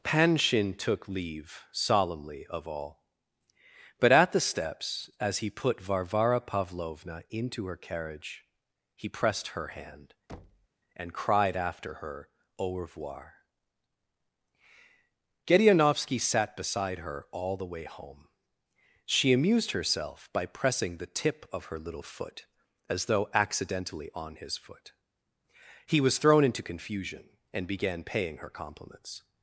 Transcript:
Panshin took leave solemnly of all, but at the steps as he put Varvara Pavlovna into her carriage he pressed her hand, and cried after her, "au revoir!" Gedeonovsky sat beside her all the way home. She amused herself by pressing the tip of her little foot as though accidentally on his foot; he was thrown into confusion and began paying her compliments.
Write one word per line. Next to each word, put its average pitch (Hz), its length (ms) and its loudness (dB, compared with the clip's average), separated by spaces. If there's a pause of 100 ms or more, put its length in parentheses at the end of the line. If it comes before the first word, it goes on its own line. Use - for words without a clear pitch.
Panshin 147 720 4
took - 300 -2
leave 82 640 -8
solemnly 78 760 0
of 82 200 -8
all, 73 360 -10 (960)
but 123 120 6
at 160 200 8
the 185 100 4
steps - 800 -6
as 101 200 -2
he 107 100 -4
put 120 320 -2
Varvara 101 600 2
Pavlovna 87 880 -6
into 110 380 -6
her 90 100 -8
carriage 80 680 -10 (500)
he - 140 -8
pressed - 400 0
her 80 180 -6
hand, 71 460 -16 (800)
and 87 200 -10
cried 101 420 2
after 82 380 -6
her, 73 340 -12 (300)
"au 92 160 -2
revoir!" 73 680 -10 (2000)
Gedeonovsky 165 760 6
sat - 340 0
beside 92 440 -4
her 76 320 -8
all 92 260 -4
the 92 80 -8
way 85 180 -10
home. 71 440 -16 (800)
She - 260 4
amused 196 380 4
herself 78 600 -4
by 90 140 -2
pressing 92 520 -2
the 107 160 -12
tip - 420 -4
of 90 120 -8
her 80 140 -8
little 80 220 -10
foot - 440 -12 (440)
as 92 160 -2
though 101 280 2
accidentally 92 800 -2
on 78 220 -10
his - 240 -12
foot; - 340 -20 (960)
he 156 140 4
was 131 180 4
thrown 151 260 8
into 113 240 0
confusion 87 640 -8 (220)
and 92 160 -4
began 90 360 -2
paying 85 340 -4
her 73 120 -14
compliments. - 720 -14 (200)